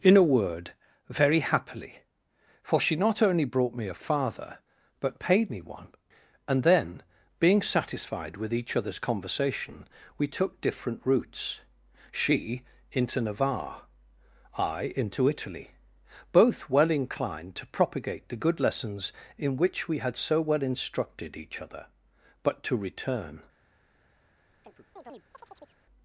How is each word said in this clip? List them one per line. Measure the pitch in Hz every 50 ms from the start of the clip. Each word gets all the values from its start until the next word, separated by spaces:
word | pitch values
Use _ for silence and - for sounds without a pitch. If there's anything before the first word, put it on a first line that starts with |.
In | - 190 196
a | 196 185
word, | 156 135 117 101 90 82 87 90 - - _ _ _ _ _ _ -
very | 123 - 147 143 156 165
happily: | - - 160 139 - - - 110 - - - - _ _ _ _ _ _ _ _ _ _ _ _ _
for | - 170 143
she | - - 160
not | 151 190 226 214 -
only | 226 196 180 170 151
brought | 123 - 131 127 123 -
me | 123 110
a | 95 87
father, | - - - 151 147 135 117 - - - - - - _ _ _ _ _ _ _ _
but | - 131 - _
paid | - - 180 214 226 -
me | 123 95
one: | 80 90 - - - - - _ _ _ _ _ _ _ _ _ _
and | - 135 131
then, | 123 160 185 160 98 82 87 - - _ _ _ _ _ _ _
being | 160 175 196 208
satisfied | - - - 170 - - - 120 - - 131 - 80 76 87
with | 92 110 107 113
each | 120 120 - -
other's | 123 98 104 92 -
conversation, | - - 117 101 90 95 - - 139 143 - - - - - - - _ - - - - -
we | - 147 143
took | - - 185 190 - _
different | - 127 - - - 127 117 - -
routes: | 127 135 127 - - - - - - - - - _ _ _ _ _ _ - - -
she | - - - - - - 78 98 120 131 - - - - _ _
into | - 131 123 123 - 135
Navarre; | 117 107 101 101 135 139 131 90 73 69 73 - - _ _ _ _ _ _ _ _ _ _ - - - -
I | - 95 82 78 87 101 123 -
into | 139 120 101 - - 123 139
Italy: | 151 - - 101 87 76 - - _ _ _ _ _ _ _ _ - - - _
both | - 175 220 254 - - - -
well | 131 139 156 165
inclined | 165 143 131 - - - 135 101 80 78 82 92 95
to | - 120
propagate | - - - 180 - - 139 - 107 90 80 _ _
the | 123 110
good | 110 160 170 143
lessons | 135 110 - - - 107 101 101 - - - - - - -
in | - 151 139 135
which | 131 170 190 - - - -
we | 160 139
had | 104 127 123
so | - - - 156 160
well | 160 151 151 151
instructed | 139 131 127 - - - - - 117 - _ - 85 78 -
each | 80 78 - - -
other. | - - - 73 - _ _ _ _ _ _ _ _ _ _ _ _
But | 143 - -
to | - - 131
return. | 110 101 92 - - - - 127 113 87 76 78 80 - _ _ _ _ _ _ _ _ _ _ _ _ _ _ _ _ _ _ _ _ _ _ _ _ 220 _ - - _ _ 392 269 240 202 196 _ _ _ - - _ 392 _ 294 _ _ _ _ _ _ _